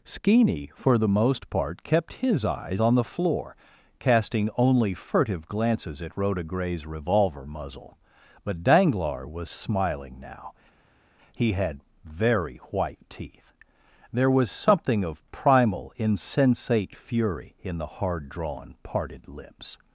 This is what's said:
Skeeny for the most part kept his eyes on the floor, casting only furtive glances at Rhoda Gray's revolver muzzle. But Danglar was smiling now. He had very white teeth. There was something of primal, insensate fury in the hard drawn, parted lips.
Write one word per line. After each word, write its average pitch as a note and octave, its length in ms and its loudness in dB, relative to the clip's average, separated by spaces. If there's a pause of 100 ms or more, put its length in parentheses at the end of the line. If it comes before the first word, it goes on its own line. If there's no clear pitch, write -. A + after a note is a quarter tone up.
Skeeny E3+ 680 2
for B2+ 240 2
the A2 100 2
most A2 440 0
part E2 320 -2
kept - 400 -2
his G#3 200 2
eyes F2+ 380 -2
on A2+ 160 4
the B2 80 4
floor, - 540 -4 (420)
casting A2 580 2
only B2 360 4
furtive G2+ 540 -2
glances G#2 540 -2
at E2 160 -8
Rhoda G2 260 0
Gray's F2+ 440 -4
revolver D#2 580 0
muzzle. D2 520 -12 (480)
But F2 180 -6
Danglar F#2+ 680 2
was E2 220 -8
smiling D2 720 -4
now. - 320 -16 (840)
He A#2 160 0
had F2 300 -2 (240)
very E2 520 0 (120)
white F2 300 -4 (100)
teeth. - 420 -14 (600)
There C3 160 2
was C3 200 4
something B2+ 540 2
of D#2+ 280 -6
primal, A#2 640 2
insensate A2+ 1000 2
fury G#2+ 680 -4
in F2 160 -6
the D2+ 100 -4
hard E2+ 400 -4
drawn, C#2 560 -8
parted D#2+ 420 -6
lips. - 520 -14 (160)